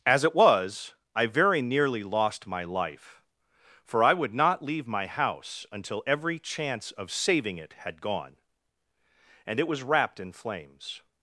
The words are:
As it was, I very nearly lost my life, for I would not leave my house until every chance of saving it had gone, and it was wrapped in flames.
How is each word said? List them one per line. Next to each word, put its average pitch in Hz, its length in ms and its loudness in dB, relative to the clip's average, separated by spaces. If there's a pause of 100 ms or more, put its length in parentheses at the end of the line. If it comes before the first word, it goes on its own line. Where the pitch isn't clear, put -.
As 131 180 4
it 160 100 2
was, 107 600 4 (200)
I 117 120 4
very 170 340 2
nearly 127 420 0
lost 107 440 0
my 90 160 -4
life, 85 580 -6 (640)
for 113 200 2
I 139 100 8
would 143 200 -2
not 160 300 2
leave 147 240 -6
my 101 180 -2
house 98 680 -4
until 104 360 -6
every 156 320 -2
chance 139 540 -8
of 117 180 -10
saving 113 460 0
it 78 220 -14
had 82 220 -12
gone, 78 360 -6 (1080)
and 110 140 -4
it 165 80 0
was 147 160 -4
wrapped 135 360 0
in 92 120 -10
flames. 76 680 -12 (220)